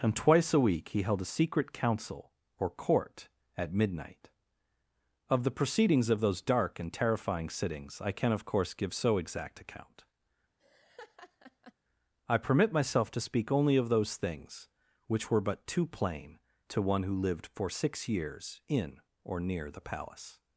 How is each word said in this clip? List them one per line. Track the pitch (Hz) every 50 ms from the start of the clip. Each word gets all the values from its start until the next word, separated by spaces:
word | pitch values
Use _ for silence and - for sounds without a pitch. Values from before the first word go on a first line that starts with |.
And | - 113 107
twice | - - 151 160 170 165 -
a | - 147
week | 127 107 87 78 - -
he | - 104 92
held | 110 104 92
a | 92 -
secret | - - 165 165 - 160 143 - -
council, | - - 120 110 107 - - - 69 - _ _ _ _ _ _
or | _ - 87
court, | _ - - - 165 123 - - _ - - - _ _ _ _ _
at | - 90 76 87
midnight. | 101 110 101 90 80 69 - - _ - - _ _ _ _ _ _ _ _ _ _ _ _ _ _ _ _ _ _ _ _
Of | 131 127 123
the | 127 -
proceedings | - 143 127 - - 220 202 160 127 113 113
of | 113 104
those | 110 104 95 -
dark | _ - 127 123 98 85 _ -
and | 85 85
terrifying | - - 120 113 113 107 - - 92 85 82 82
sittings | - - 107 90 78 73 71 71 - -
I | 98 101
can, | 98 - - 120
of | 110 98 -
course, | - - 101 90 -
give | - - 101 90 -
so | - - 120 110
exact | 95 82 - - 82 78 69 _ -
account. | - - - - - _ _ - _ _ _ _ _ _ _ _ _ _ _ _ _ _ _ _ _ _ _ - 453 _ _ - 359 _ _ _ _ 254 _ _ _ 240 _ _ _ _ _ _ _ _ _ _ _ -
I | 120 113
permit | - - 131 147 208 -
myself | 160 156 139 - - 123 113 -
to | - 120
speak | - - - 120 110 -
only | 139 143 147 147 139
of | 135 120 113
those | 117 110 104 - -
things | - - 90 80 69 - - - - - _ _ _ _ _ _ _ _
which | - 110 110 - -
were | 117 107
but | 98 101 92 - _
too | - - 180 170
plain | 165 - - 107 92 82 71 65 - - _ _ _ _ _ _ _
to | - 110
one | 98 95 98 95 92
who | 95 98 95
lived | 95 95 87 85 - - _
for | - 101 87
six | - - - 147 - - - -
years | 110 90 78 73 69 - - - - - _ _
in | 156 127 87 69 67 - _ _ _ _ _
or | - 92 87
near | 87 92 92 85 76 73
the | 73 -
palace. | _ - - 78 76 - - - - - - _ _ _ _